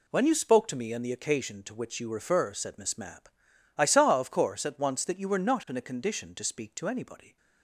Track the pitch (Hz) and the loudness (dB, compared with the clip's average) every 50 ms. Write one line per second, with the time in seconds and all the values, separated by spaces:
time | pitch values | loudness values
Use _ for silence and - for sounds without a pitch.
0 | _ _ - 175 247 320 311 - - - 226 220 220 - 156 127 117 110 117 120 | _ _ 0 2 4 4 2 2 6 6 6 6 6 2 -6 -6 -6 -4 -4 -4
1 | 120 123 123 - - 147 151 139 120 - 107 101 98 - 110 110 117 113 - - | -4 -4 -4 -4 0 0 0 0 0 -6 -12 -14 -14 -14 -8 -8 -8 -8 -6 -8
2 | 120 113 110 104 - - 175 180 135 104 95 - - 101 - - 98 - - - | -6 -6 -6 -8 -2 0 2 2 2 0 -6 -8 -8 -10 -10 -8 -8 -8 -8 -8
3 | 101 87 - - _ - _ _ _ _ _ _ _ _ _ - 151 147 - 277 | -10 -12 -14 -18 _ -20 _ _ _ _ _ _ _ _ _ 2 2 6 8 6
4 | 302 262 160 131 131 - - 180 143 98 98 - - 147 127 - 139 139 131 - | 8 8 6 4 2 0 2 2 2 2 0 -4 -6 -6 -4 -2 -2 -2 0 -2
5 | - - 180 190 196 190 202 190 185 226 262 220 - - 127 127 - - 127 123 | -4 -4 -4 -4 -2 -2 -2 0 2 0 0 -2 -2 -6 -6 -6 -6 -6 -8 -4
6 | 120 202 214 - - 85 87 - 107 - - - 113 104 _ - - 185 254 247 | -4 -4 -4 -4 -10 -10 -12 -6 -6 -6 -6 -6 -12 -10 _ -8 -6 -6 -6 -6
7 | 139 - - - - - _ _ _ _ _ _ | -8 -10 -14 -20 -20 -20 _ _ _ _ _ _